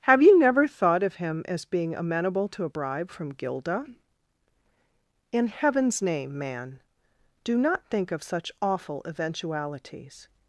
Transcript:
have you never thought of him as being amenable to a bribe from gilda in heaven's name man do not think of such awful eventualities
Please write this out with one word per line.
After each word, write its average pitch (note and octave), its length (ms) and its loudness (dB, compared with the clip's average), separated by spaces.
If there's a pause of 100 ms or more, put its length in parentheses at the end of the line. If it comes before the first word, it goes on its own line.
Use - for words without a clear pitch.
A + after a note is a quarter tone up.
have C4 180 6
you F#4+ 160 10
never C#4 280 6
thought F3+ 360 2
of F#3+ 140 -4
him D#3+ 300 -6
as - 180 -6
being E3 300 -4
amenable F3 540 -4
to - 140 -10
a D#3+ 60 -6
bribe C#3+ 440 -6
from C#3+ 220 -10
gilda C3+ 520 -6 (1500)
in A#3+ 140 0
heaven's C4 540 0
name C#3+ 360 -4
man C3 420 -10 (640)
do A#3 140 0
not D4+ 320 0
think F#3+ 220 -2
of D#3+ 120 -8
such - 260 -8 (120)
awful F#3 440 -4
eventualities D3+ 1200 -10 (180)